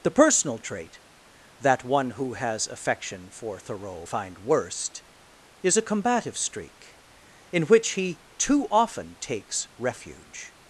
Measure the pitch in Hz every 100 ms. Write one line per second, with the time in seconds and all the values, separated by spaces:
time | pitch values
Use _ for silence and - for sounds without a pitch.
0 | 175 196 311 - 151 113 - 98 82 -
1 | - - - - - - 135 127 123 139
2 | 131 110 131 104 120 110 - - - 117
3 | - 98 92 - 113 92 - 104 101 87
4 | 85 113 95 85 104 147 90 - - -
5 | - - - - - - 185 208 220 208
6 | 233 240 135 - - 107 76 - - -
7 | - - - - - 175 156 226 - -
8 | 185 165 - - - 285 - 208 233 -
9 | 85 85 - 110 - - - - 120 113
10 | - 65 - - - -